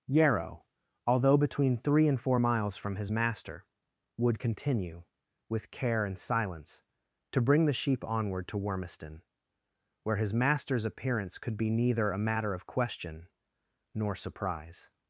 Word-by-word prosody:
Yarrow, 140 - +3 0.4
although 130 +3 +6
between 140 -3 +2
three 150 +5 +4
and 135 -4 +2
four 125 +1 +2
miles 115 -5 +1
from 100 -1 -5
his 105 +1 -5
master, 115 0 -2 0.5
would 120 -1 +1
continue, 105 - -2 0.4
with 110 -1 -5
care 115 -4 0
and 95 -1 -6
silence, 95 -8 -3 0.5
to 130 - +2
bring 145 +6 +5
the 145 - +3
sheep 130 0 0
onward 105 -5 -2
to 105 - -4
Wormiston, 90 -5 -6 0.8
where 110 -1 0
his 110 -1 -1
master's 130 -2 +2
appearance 110 -4 -3
could 115 -3 -5
be 110 0 -1
neither 115 -2 +2
a 95 - -3
matter 110 -1 0
of 90 - -8
question 85 -9 -4 0.7
nor 105 -3 -2
surprise. 85 -4 -6
110 Hz, 145 wpm, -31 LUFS, 100-125 Hz, 0.8 s, although